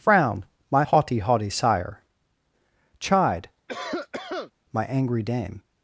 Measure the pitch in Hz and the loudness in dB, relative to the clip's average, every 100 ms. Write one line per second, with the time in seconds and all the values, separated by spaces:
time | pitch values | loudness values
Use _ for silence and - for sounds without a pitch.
0 | - 202 131 98 - _ _ 139 147 156 | 6 4 4 -2 -10 _ _ 0 4 2
1 | - 120 98 117 104 - 123 98 - - | 4 -2 2 0 0 0 0 0 -2 -14
2 | _ _ _ _ _ _ _ _ _ _ | _ _ _ _ _ _ _ _ _ _
3 | - 190 156 87 - _ _ - - 349 | 0 2 2 0 -8 _ _ -12 -6 -8
4 | - - - 349 196 _ _ 113 110 135 | -8 -14 -10 -10 -10 _ _ -4 -2 -2
5 | 127 117 107 123 98 101 _ _ | 0 -2 -2 -4 -6 -12 _ _